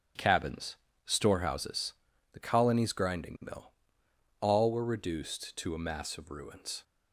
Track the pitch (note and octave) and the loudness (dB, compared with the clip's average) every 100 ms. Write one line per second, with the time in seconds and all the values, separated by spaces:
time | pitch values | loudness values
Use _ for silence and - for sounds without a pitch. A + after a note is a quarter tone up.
0 | _ - G2+ F2+ D2+ - - - _ _ | _ 0 4 6 4 -8 -12 -14 _ _
1 | - - G#2+ F#2 E2+ C#2 - - - _ | -4 2 4 4 2 -2 -6 -6 -8 _
2 | _ _ _ - - A#2 A#2+ A#2 A2+ - | _ _ _ -14 2 4 6 4 0 0
3 | F#2 F2+ - - - - - _ _ _ | -2 -2 -8 -12 -12 -12 -16 _ _ _
4 | _ _ _ _ G#2 G#2 A2+ A#2 A#2 A2+ | _ _ _ _ 2 4 4 2 -2 -2
5 | F#2 D#2+ - - - - F2+ D#2+ E2 D2+ | -2 -4 -4 -8 -8 -6 -4 -4 -4 -4
6 | D2+ - D#2 D2 C#2+ - - - - _ | -6 -10 -10 -12 -12 -12 -10 -10 -12 _
7 | _ | _